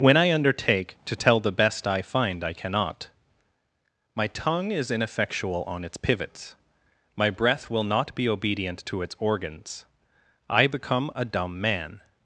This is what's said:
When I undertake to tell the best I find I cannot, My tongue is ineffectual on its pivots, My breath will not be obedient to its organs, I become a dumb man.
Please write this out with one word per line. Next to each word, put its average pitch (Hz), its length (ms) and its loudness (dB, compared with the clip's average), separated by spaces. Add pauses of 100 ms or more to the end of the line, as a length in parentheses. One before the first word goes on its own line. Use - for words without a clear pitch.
When 135 160 8
I 175 140 4
undertake 131 720 2
to - 100 -4
tell 117 240 6
the 107 120 0
best 107 340 0
I 98 160 0
find 95 420 -2
I 82 100 -4
cannot, 95 560 -4 (1040)
My 110 100 0
tongue 170 460 -2
is 147 180 -2
ineffectual 107 800 -2
on 87 180 -8
its - 120 -12
pivots, - 580 -4 (600)
My 107 140 2
breath 117 400 0
will 113 140 0
not 107 320 -2
be 123 120 0
obedient 98 600 -2
to 92 160 -4
its 87 160 -10
organs, 92 680 -4 (640)
I 117 160 6
become 139 480 -2
a - 100 -4
dumb 90 380 -4
man. 95 380 -4 (260)